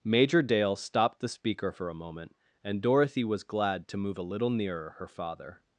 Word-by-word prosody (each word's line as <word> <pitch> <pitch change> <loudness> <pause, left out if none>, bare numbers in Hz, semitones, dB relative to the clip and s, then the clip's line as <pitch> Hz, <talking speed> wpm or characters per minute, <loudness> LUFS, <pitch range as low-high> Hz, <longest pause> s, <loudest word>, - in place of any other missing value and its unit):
Major 130 +9 +6
Dale 105 -7 +3
stopped - - +1
the 125 - -3
speaker 105 -5 -3
for 90 -1 -7
a - - -9
moment 85 0 -12 0.3
and 100 0 -4
Dorothy 135 0 +4
was 105 -3 -2
glad 100 -5 -2
to 100 - -8
move 100 -1 -4
a - - -5
little 105 +7 -2
nearer 90 -9 -3
her - - -10
father. 85 0 -10
100 Hz, 195 wpm, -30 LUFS, 90-120 Hz, 0.3 s, Major